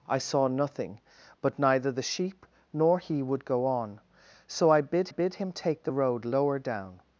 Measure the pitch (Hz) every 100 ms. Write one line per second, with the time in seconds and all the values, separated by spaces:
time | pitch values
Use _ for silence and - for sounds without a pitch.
0 | - 131 - 143 135 131 143 - 92 104
1 | _ - - - 135 - 139 131 135 127
2 | - - 185 - - _ _ 151 160 180
3 | - 151 131 135 - 127 131 127 110 104
4 | _ _ - - _ - 165 151 139 175
5 | 185 - 180 - 190 - 175 147 - 135
6 | 131 120 120 131 143 139 131 107 95 92
7 | _